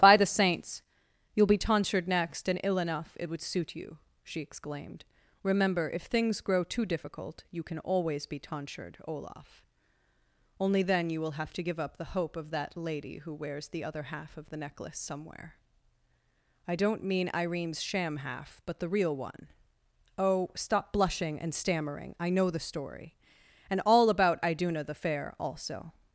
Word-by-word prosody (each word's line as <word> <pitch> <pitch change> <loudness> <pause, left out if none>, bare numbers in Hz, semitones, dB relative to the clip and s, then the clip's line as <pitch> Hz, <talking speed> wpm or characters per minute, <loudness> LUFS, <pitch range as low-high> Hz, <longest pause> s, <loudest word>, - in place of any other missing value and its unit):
"By 200 +1 +14
the 200 - +6
Saints! 185 -3 +3 0.5
you'll 210 - +8
be 205 0 +6
tonsured 200 -4 +3
next, 180 0 +1
and 180 0 +2
ill 195 -1 +2
enough 165 -2 -3
it 175 - -4
would 165 -1 -6
suit 170 -1 -2
you," 160 - -11 0.2
she 160 - -6
exclaimed. 145 0 -10 0.4
"Remember, 195 -4 +3
if 170 - -5
things 230 -2 +2
grow 185 -2 +3
too 225 +6 -2
difficult, 165 -1 -6
you 170 - -5
can 165 0 -7
always 160 -5 0
be 145 0 -7
tonsured, 145 0 -9
Olaf. - - -10 1.0
Only 195 0 +4
then 180 -3 +2
you 160 0 -2
will 160 -2 -3
have 155 -1 -5
to - - -3
give 175 -1 -3
up 145 -3 -5
the 170 +3 -7
hope 170 -3 -1
of 160 -2 -7
that 155 -3 -4
lady 160 -4 -6
who 160 +2 -10
wears 150 -1 -7
the 165 -3 -6
other 155 0 -5
half 150 +2 -10
of 155 0 -14
the 155 - -9
necklace 150 +1 -9
somewhere. 150 +3 -9 1.1
I 175 - 0
don't 205 +3 +2
mean 185 -1 +1
Irene's 170 -2 -2
sham 170 -7 -1
half, 140 -1 -9
but 170 - -7
the 175 - -3
real 185 -6 +2
one. 130 -4 -10 0.7
Oh! 190 -1 +3
stop 205 -2 0
blushing 175 -6 +1
and 165 -2 -4
stammering, 155 -4 -2
I 170 0 -2
know 185 0 +4
the 165 - -4
story, 160 +1 -8 0.5
and 190 -1 +1
all 230 +1 +9
about 190 -5 +5
Iduna 165 -2 +1
the 150 +2 -7
Fair 150 -1 -3
also. - - -6
170 Hz, 175 wpm, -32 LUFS, 155-190 Hz, 1.1 s, By